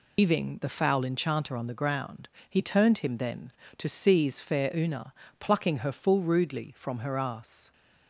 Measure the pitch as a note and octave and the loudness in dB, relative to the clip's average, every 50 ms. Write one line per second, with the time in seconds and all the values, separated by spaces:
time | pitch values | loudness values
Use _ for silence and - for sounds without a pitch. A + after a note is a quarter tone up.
0 | _ _ _ - G#3 E3+ E3 C#3+ C#3 C#3 C#3+ - - C3+ - - D#3+ C#3+ C#3 C3+ | _ _ _ 2 4 4 4 0 0 -6 -6 -6 -8 -8 -4 0 0 2 2 2
1 | B2+ B2+ C3 - - E3 D3+ D#3 D3 - C3+ A#2 A#2 A#2+ B2 - D3 D3 C#3+ C#3 | 0 -2 -2 -2 -2 0 0 -2 -2 -4 -6 -6 -4 -6 -4 -4 -2 -2 -2 -4
2 | A#2 - - - - - _ - - _ - F#3+ F#3 - - G3+ G#3+ A#3 A3 - | -6 -8 -12 -16 -18 -20 _ -20 -20 _ -2 0 0 2 4 4 6 6 4 2
3 | - C3 B2 A2 B2+ A#2+ A#2 - - C3 _ _ - - - - - D3+ - - | 0 -4 -4 -4 -4 -6 -6 -8 -14 -16 _ _ -20 -20 -14 -8 -6 -6 -6 2
4 | - G3 F#3+ E3 D3+ C#3 B2+ - - - D#3+ C#3+ C#3 C3+ - E3 E3 E3+ D3 B2 | 4 6 6 6 4 0 -2 -6 -4 -2 0 0 0 0 0 -2 -2 -2 -2 -6
5 | B2+ - _ - - - _ _ - - G#3 - - F3+ D#3 A#2+ G#2+ C#3+ B2+ - | -8 -14 _ -20 -20 -20 _ _ 0 0 0 2 2 -2 -2 0 -2 -4 -6 0
6 | - F#3+ F#3+ G3 F3+ E3 E3+ F3 F3+ D3 C3+ A#2+ A2+ G#2 - - - C#3 B2+ A#2 | 2 2 2 4 4 2 2 2 2 0 -4 -8 -8 -10 -16 -10 -8 -6 -6 -4
7 | A2+ C#3+ C3+ C3+ C3+ B2+ A#2 A2 A2+ - - - - - _ _ _ _ _ _ | -4 -4 -2 -2 -2 -4 -6 -8 -14 -16 -16 -16 -18 -18 _ _ _ _ _ _
8 | _ | _